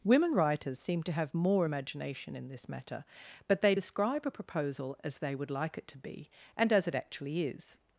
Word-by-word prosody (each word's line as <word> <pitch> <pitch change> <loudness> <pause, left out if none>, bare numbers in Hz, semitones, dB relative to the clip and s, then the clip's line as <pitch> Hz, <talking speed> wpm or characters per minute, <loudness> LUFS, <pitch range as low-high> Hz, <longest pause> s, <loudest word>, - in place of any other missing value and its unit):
Women 285 - +7
writers 150 - +2
seem 175 -2 -2
to 175 - -3
have 160 -4 -2
more 180 +2 +4
imagination 140 -2 -4
in 125 - -9
this 130 -2 -13
matter, 65 -1 -8 0.4
but 200 -1 +4
they 205 -2 +7
describe 205 +9 +1
a - - +1
proposal 140 - -4
as 145 -3 -5
they 140 -2 -3
would 145 +1 -6
like 155 +4 -3
it - - -13
to 135 - -12
be, 150 - -12 0.3
and 230 0 +4
as 190 -4 +6
it - - -2
actually 150 +4 -3
is. 130 - -8
160 Hz, 205 wpm, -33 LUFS, 140-195 Hz, 0.4 s, Women